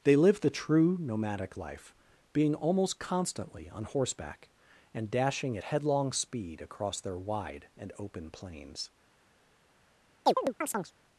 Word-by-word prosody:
They 140 Hz, 0 st, +9 dB
live 195 Hz, +8 st, +7 dB
the 145 Hz, -, +5 dB
true 160 Hz, +5 st, +4 dB
nomadic 110 Hz, -, -4 dB
life, -, -, -11 dB, 0.4 s
being 150 Hz, +1 st, +4 dB
almost 185 Hz, +4 st, +2 dB
constantly 180 Hz, -, -3 dB
on 105 Hz, +4 st, -9 dB
horseback, 125 Hz, +4 st, -3 dB, 0.4 s
and 110 Hz, -2 st, -5 dB
dashing 130 Hz, -1 st, 0 dB
at -, -, -8 dB
headlong 145 Hz, -3 st, +1 dB
speed 95 Hz, -14 st, -3 dB
across 100 Hz, -3 st, -5 dB
their 95 Hz, -2 st, -6 dB
wide 95 Hz, -7 st, -6 dB
and -, -, -12 dB
open 95 Hz, -6 st, -11 dB
plains. 80 Hz, -4 st, -10 dB
125 Hz, 120 wpm, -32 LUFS, 100-150 Hz, 0.4 s, They